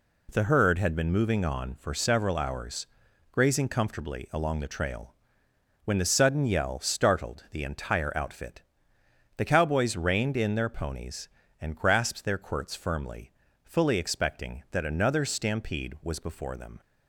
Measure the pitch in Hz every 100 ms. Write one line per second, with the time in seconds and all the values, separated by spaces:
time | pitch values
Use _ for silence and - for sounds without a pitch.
0 | _ _ - - 104 147 95 87 92 80
1 | 82 95 110 110 85 65 64 69 - 73
2 | - 117 104 82 69 64 58 - - _
3 | _ _ _ - 135 135 131 - 107 -
4 | 76 64 - 78 78 78 71 - 71 58
5 | 53 _ _ _ _ _ _ _ - 98
6 | 87 - 135 143 135 87 65 65 - -
7 | 113 92 58 60 - 80 69 71 - 98
8 | 73 76 67 - 60 - _ _ _ _
9 | _ _ _ - 107 151 165 143 120 90
10 | 85 95 131 123 107 107 117 - 76 65
11 | 62 - - _ _ _ 80 78 95 107
12 | 117 - - 98 - 76 67 - 92 80
13 | 64 58 58 _ _ _ _ - 156 104
14 | 82 - 76 - 62 64 - 90 76 78
15 | 113 151 139 - 110 110 - 76 64 -
16 | 82 78 82 - 69 65 58 58 _ _